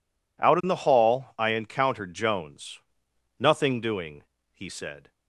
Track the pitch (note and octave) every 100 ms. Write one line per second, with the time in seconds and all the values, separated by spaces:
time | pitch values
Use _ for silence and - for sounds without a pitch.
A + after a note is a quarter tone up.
0 | _ _ _ _ B2 D#3+ F3+ E3+ D#3 C3
1 | A2+ B2+ C3 - A2 A2+ G#2+ - C3+ A#2+
2 | F#2+ F2 A2+ G2+ D2+ C#2 - - _ _
3 | _ _ _ _ B2+ D3 C#3+ B2 A2+ G2+
4 | E2 C#2+ _ _ _ _ F2+ - D#2+ C#2+
5 | _ _